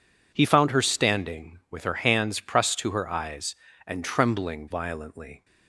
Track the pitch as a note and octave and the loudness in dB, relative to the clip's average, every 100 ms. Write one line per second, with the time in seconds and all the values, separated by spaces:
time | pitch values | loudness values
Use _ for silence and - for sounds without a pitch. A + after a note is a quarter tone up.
0 | _ _ _ - D3 D3 D3 C3 - - | _ _ _ 2 6 6 6 2 2 2
1 | A#2 G#2 E2+ D#2+ D#2+ F2 _ F2 - E2 | 2 2 -2 -8 -12 -20 _ -6 -6 0
2 | A#2+ A2+ G#2+ G2 - A#2+ - - G#2+ G2+ | 2 2 0 -4 0 2 2 -2 -2 -4
3 | F2 E2+ D#2 D2 - - - _ - F#2 | -4 -6 -6 -8 -10 -12 -20 _ -10 -8
4 | E2 - A#2+ G#2 F2+ D#2 D2+ F2 E2+ D#2+ | -2 2 2 2 -2 -6 -6 -6 -6 -6
5 | D#2 E2 D#2+ E2 _ _ | -10 -14 -16 -18 _ _